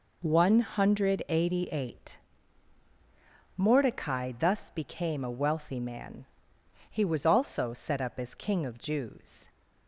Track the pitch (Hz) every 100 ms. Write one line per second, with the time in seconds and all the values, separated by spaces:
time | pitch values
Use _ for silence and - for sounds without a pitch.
0 | _ _ 160 160 180 220 226 - 196 208
1 | 196 196 - 165 175 180 180 156 127 -
2 | - - _ _ _ _ _ - _ _
3 | _ _ _ - _ - 196 254 269 -
4 | - 127 127 117 165 208 - - 147 -
5 | 170 147 127 123 143 156 - 127 120 120
6 | 113 110 131 _ _ _ _ _ - -
7 | 196 156 160 202 285 - 120 117 - 139
8 | 127 - 123 - - 190 135 117 - 151
9 | 120 - - - - _ _ _